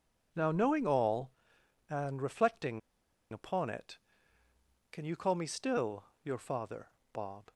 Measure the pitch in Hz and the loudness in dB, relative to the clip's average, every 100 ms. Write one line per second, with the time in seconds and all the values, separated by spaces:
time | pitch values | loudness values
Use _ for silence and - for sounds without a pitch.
0 | _ _ _ 165 156 165 247 302 214 135 | _ _ _ 0 2 4 4 4 4 4
1 | 110 113 135 _ _ _ _ _ _ 147 | 4 2 -4 _ _ _ _ _ _ -4
2 | 143 135 135 - 226 - 139 110 _ _ | -2 -2 -4 2 2 2 -6 -6 _ _
3 | _ _ _ 110 - 185 135 - - - | _ _ _ -14 -4 -2 -2 -4 -10 -20
4 | _ _ _ _ _ _ _ _ _ - | _ _ _ _ _ _ _ _ _ -8
5 | 151 170 196 175 165 - 262 226 113 101 | -6 0 2 2 0 -4 0 2 0 -4
6 | - _ 143 127 - 131 110 110 - _ | -12 _ -6 -6 -4 -4 -4 -8 -12 _
7 | _ 113 101 101 - | _ -6 -6 -8 -16